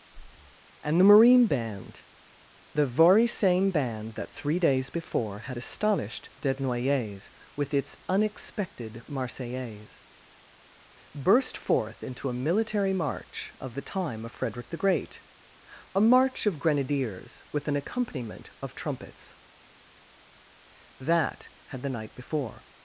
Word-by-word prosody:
And 160 +4 +2
the 200 +2 +9
marine 240 +3 +9
band, 115 - -4 0.7
the 150 -1 +3
very 170 - +6
same 195 -4 +2
band 115 -7 -2
that - - -6
three 155 +5 -2
days 130 -5 +2
before 110 -11 -3
had 130 -1 -7
astonished 125 - -2
Desnoyers 130 -6 -1 0.3
with 145 0 -2
its 140 -1 -1
unexpected 185 - -2
Marseillaise, 125 -5 -6 1.1
burst 200 - +3
forth 110 0 -1
into 130 +2 -5
a 125 - -3
military 195 - +1
march 165 -7 -4
of 130 -3 -8
the 140 - -5
time 135 - -4
of 115 - -10
Frederick 120 0 -5
the 170 - -5
Great 190 -5 0 0.7
a - - +5
march 255 +3 +5
of 175 -8 +1
grenadiers 140 - -1
with 145 - -3
an 145 - 0
accompaniment 145 - -4
of - - -7
trumpets. - - -7 1.7
That 165 +4 0 0.2
had 130 -3 -9
the 140 - -2
night 110 -4 -6
before. 130 -1 -5
140 Hz, 120 wpm, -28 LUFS, 120-185 Hz, 1.7 s, the